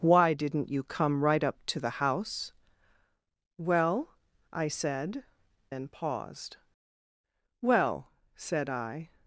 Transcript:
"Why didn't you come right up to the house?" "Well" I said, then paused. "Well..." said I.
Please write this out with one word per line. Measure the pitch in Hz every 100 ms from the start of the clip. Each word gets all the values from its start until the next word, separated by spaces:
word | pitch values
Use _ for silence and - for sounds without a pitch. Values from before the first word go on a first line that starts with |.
"Why | 165 175 170
didn't | 147 147 151 131
you | 139
come | - - 151 143
right | 151 151
up | 147 - -
to | -
the | 120 -
house?" | 139 139 220 - - _ _ _ _ _ _ _ _ _ _ -
"Well" | 170 170 165 208 320 _ _ _ _
I | - 156
said, | - 151 135 160 262 - _ _ _ _
then | 131 135
paused. | - 160 120 - - - - _ _ _ _ _ _ _ _ _ _
"Well..." | 240 226 135 73 - _ _
said | _ - 160 139
I. | 127 113 143 160 _